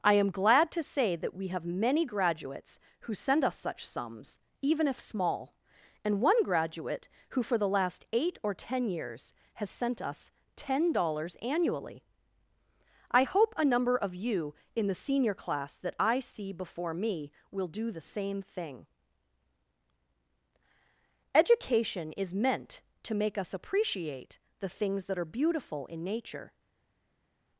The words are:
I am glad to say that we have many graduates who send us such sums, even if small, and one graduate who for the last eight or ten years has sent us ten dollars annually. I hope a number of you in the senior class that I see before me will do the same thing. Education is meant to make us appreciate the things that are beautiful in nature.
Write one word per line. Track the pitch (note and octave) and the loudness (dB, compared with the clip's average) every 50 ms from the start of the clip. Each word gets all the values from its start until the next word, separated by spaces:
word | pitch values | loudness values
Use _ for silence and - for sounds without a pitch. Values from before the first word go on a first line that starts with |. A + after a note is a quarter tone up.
| - | 6
I | G#3 G#3 | 6 6
am | G3+ G3+ G3+ | 6 4 2
glad | E3+ F#3+ F#3+ G#3 A#3+ C#4 E4+ - | 0 2 4 6 6 6 6 4
to | - E4+ | 0 -6
say | D4+ - - D4 B3 G3 F3 | -4 -2 0 0 2 2 0
that | D#3+ F3 D3 - | 0 -2 -6 -4
we | F3+ F#3+ F3+ | -4 -6 -4
have | F3+ F3 D#3+ | -4 -4 -2
many | E3+ F3 F#3 G#3+ A#3+ C#4 D#4+ E4 | -2 0 2 2 4 4 2 0
graduates | A#3+ G#3+ G3+ F#3+ F3 E3 D#3 D#3 C3+ C3+ - - - - - _ - _ _ | 0 0 2 2 2 2 0 -6 -8 -8 -10 -10 -12 -14 -14 _ -20 _ _
who | - - G#3+ | -6 -6 -4
send | - - - C4+ D#4 C#4+ | -2 2 2 4 4 4
us | F#3+ - | 2 0
such | - - D3+ - - - | -2 -6 -6 -6 -6 -8
sums, | - - C#3+ B2 A2+ A2+ A2 C3+ - - _ _ _ _ _ | -6 -6 -6 -6 -6 -8 -8 -8 -10 -10 _ _ _ _ _
even | - C#4 D#4+ C#4+ D#4+ | 0 0 2 2 2
if | C#4+ B3+ - | 0 0 -2
small, | - - - G#3 F#3 E3+ C#3+ G2 B2+ - _ _ _ _ _ - - - _ _ _ | -6 -6 -2 0 0 0 0 -2 -6 -14 _ _ _ _ _ -20 -20 -20 _ _ _
and | G#3+ G#3 G3 | 0 0 4
one | A3 D#4 A4 B4+ | 4 4 4 4
graduate | E4 G#3 F3+ E3 D#3+ E3 - E3 C#3+ A#2 - - - - _ - _ _ | 4 2 2 2 2 0 -4 -6 -4 -4 -4 -6 -6 -16 _ -20 _ _
who | - C4 A3+ | -2 -2 0
for | - B3+ G#3+ | 2 2 2
the | G#3 F#3+ | 2 2
last | G3 G3 F#3 F3+ - - - _ | 4 2 2 2 -2 -6 -10 _
eight | - A#3+ D4+ F4+ - - | -2 0 0 0 -4 -2
or | - G#3 F#3+ | -4 -4 -4
ten | - - - B3+ B3+ B3 A3 | -4 -4 -4 -2 0 0 0
years | F3+ E3 C3 A#2+ A#2 - - - - _ _ _ _ | 0 -2 -4 -6 -6 -8 -8 -10 -10 _ _ _ _
has | - G#3+ F#3+ | -6 -4 -2
sent | - - A#3+ A#3 B3 - | -2 0 0 -2 -2 -2
us | D#3+ C#3+ D3 - - - _ _ _ _ _ | -4 -6 -4 -6 -8 -8 _ _ _ _ _
ten | - - - C4 C#4+ E4 F4 | -12 -4 0 2 2 4 4
dollars | C4+ G#3+ F3 D#3+ D3+ D3+ D#3 F3+ - | 4 2 2 2 0 -2 -4 -4 -6
annually. | - - B3 C#4+ E4+ F4 B3+ E3 C#3+ - - G#2+ B2 _ _ _ _ _ _ _ _ _ _ _ _ _ _ _ _ _ _ _ _ - _ | -6 -4 -2 0 2 2 2 0 -2 -4 -8 -12 -14 _ _ _ _ _ _ _ _ _ _ _ _ _ _ _ _ _ _ _ _ -8 _
I | - B3 C4 | 4 4 4
hope | - - G4 A4+ A4 - | 6 6 4 4 6 4
a | - D#4 | 2 4
number | C#4 B3 B3 B3+ A#3+ B3 | 4 4 4 4 2 2
of | - - F#3+ F3+ | 2 0 -2 -4
you | F3+ G3 B3 A3 F3 D#3 D3 - _ _ _ _ | -4 -2 0 0 0 0 -2 -6 _ _ _ _
in | - G#3 | 0 0
the | G3 F#3 | 0 0
senior | - - - C#4 C#4 B3+ A3 G3 | 0 0 2 2 4 4 2 0
class | - - - D3+ C#3+ C#3 C#3+ - | -2 -4 -4 -2 -2 -2 -6 -8
that | - - F3 - - | -6 -6 -6 -2 0
I | F#3 G#3+ A#3+ C4+ | 0 2 2 0
see | B3+ - - - G3+ F#3+ F#3 | -2 -4 -6 -6 -8 -8 -6
before | E3 F#3 - - - F3 E3+ D#3+ | -8 -8 -8 -6 -6 -4 -4 -2
me | E3+ G#3 A3+ F#3+ D#3+ D3 D3 _ - _ _ | -2 -2 -2 -2 -2 -6 -8 _ -20 _ _
will | - F#3+ F#3 E3+ | -4 -4 -4 -4
do | D#3 G#3 A3+ A#3 | -4 -4 -4 -4
the | G3 E3 | -4 -4
same | - - - G#3+ G3 G3 G3 G3 | -6 -4 -4 -2 -2 -2 -4 -6
thing. | G3 - - F#3 E3+ D3+ C3+ G#2 - _ _ _ _ _ _ _ _ _ _ _ _ _ _ _ _ _ _ _ _ _ _ _ _ _ _ _ _ _ _ _ _ _ _ _ _ _ _ _ _ _ _ _ _ _ _ _ _ _ - | -8 -8 -8 -6 -6 -6 -8 -12 -16 _ _ _ _ _ _ _ _ _ _ _ _ _ _ _ _ _ _ _ _ _ _ _ _ _ _ _ _ _ _ _ _ _ _ _ _ _ _ _ _ _ _ _ _ _ _ _ _ _ 4
Education | D4 F4 - A#4 A#4+ - - B3+ A3+ A#3 - - F#3 D#3+ D#3 - | 4 6 6 4 2 4 0 2 2 2 0 -4 -4 -6 -6 -4
is | - G3 F3 F3 | -4 -4 -2 0
meant | G3 A3 C4 G#3+ C#3 B2 - - - _ _ _ _ | 0 2 2 0 -2 -6 -12 -16 -16 _ _ _ _
to | - - - | -6 -4 -2
make | G3+ G#3 G#3+ - | 0 0 -2 -2
us | G3+ F#3 - | -4 -4 -4
appreciate | - - - - - G4+ A4 - - G3 E3+ D3+ C#3 C3 - _ - _ _ _ _ _ | -6 -8 -6 -2 0 0 0 0 -2 -4 -4 -6 -6 -8 -12 _ -20 _ _ _ _ _
the | G3+ F3+ | -8 -8
things | - - G#3+ G3 G3 G3 F3+ | -4 -2 -2 0 0 -2 -2
that | - F#3+ F3 | -4 -4 -4
are | F3 | -4
beautiful | D#3+ E3+ A#3 D4 E4 E4 D4+ - - D#3+ D3 C3+ - | -4 -2 0 0 2 0 0 -4 -6 -8 -8 -6 -8
in | - D#3+ E3 | -8 -6 -4
nature. | F#3 G#3 A#3 - - - C#3+ - - _ _ _ _ _ _ _ _ _ _ _ _ _ _ _ _ _ _ _ _ _ | -4 -4 -6 -6 -8 -10 -10 -12 -12 _ _ _ _ _ _ _ _ _ _ _ _ _ _ _ _ _ _ _ _ _